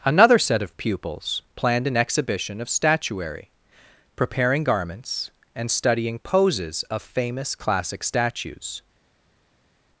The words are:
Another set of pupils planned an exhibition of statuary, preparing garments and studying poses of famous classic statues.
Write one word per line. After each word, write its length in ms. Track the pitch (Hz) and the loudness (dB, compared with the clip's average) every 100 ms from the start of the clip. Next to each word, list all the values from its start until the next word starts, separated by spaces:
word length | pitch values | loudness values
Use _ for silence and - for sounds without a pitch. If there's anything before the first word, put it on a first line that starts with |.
Another 360 | 135 160 233 240 | 4 8 8 8
set 240 | - 113 | 4 0
of 120 | 98 - | -2 -4
pupils 640 | 113 95 85 87 - - _ | -4 -2 -4 -8 -8 -10 _
planned 300 | - 123 120 | -4 0 0
an 100 | 135 | 0
exhibition 640 | 120 117 - 127 98 - 104 | 0 0 0 -2 -4 -4 -8
of 100 | 120 | -4
statuary, 800 | - 151 156 - 95 82 76 - _ _ _ - _ _ | 0 2 2 0 -6 -6 -8 -14 _ _ _ -20 _ _
preparing 480 | - 127 - 123 143 | -2 -2 2 2 2
garments 680 | 139 104 87 95 - - - _ _ | 2 0 -2 -8 -10 -8 -8 _ _
and 160 | 123 117 | -8 -4
studying 480 | - 127 117 113 117 | 0 2 2 -2 -6
poses 640 | - 190 196 117 82 - - | 0 4 4 2 -6 -8 -6
of 120 | 110 | -8
famous 520 | - - 120 123 143 | -4 -4 -4 -6 -8
classic 480 | - - 95 90 101 | -4 0 0 -2 -6
statues. 800 | - 123 120 - - - - - _ _ _ _ _ _ _ _ _ _ _ _ | -2 0 0 -2 -10 -10 -12 -12 _ _ _ _ _ _ _ _ _ _ _ _